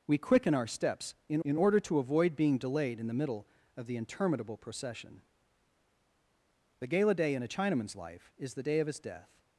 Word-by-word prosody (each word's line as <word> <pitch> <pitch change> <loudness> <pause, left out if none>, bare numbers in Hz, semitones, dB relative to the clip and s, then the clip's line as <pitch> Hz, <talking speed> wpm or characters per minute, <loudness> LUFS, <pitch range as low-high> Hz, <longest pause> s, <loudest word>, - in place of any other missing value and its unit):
"We 150 -1 +4
quicken 220 - +4
our 125 -5 +1
steps - - -3
in 155 +1 +1
in 145 0 0
order 205 +5 +6
to 170 -5 0
avoid 150 +4 +2
being 150 -4 +3
delayed 130 -2 -2
in 115 - -5
the 115 - -5
middle 125 -6 -3 0.3
of 125 -2 -10
the 125 0 -5
interminable 115 - -3
procession. - - -10 1.6
The 125 - -7
gala 200 +8 +4
day 160 -6 +1
in 130 - -3
a 120 - -7
Chinaman's 155 - -1
life 85 +1 -15
is 135 -4 -9
the 135 - -7
day 150 +3 +1
of 155 - 0
his 150 -3 -5
death. - - -14
145 Hz, 195 wpm, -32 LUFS, 120-160 Hz, 1.6 s, order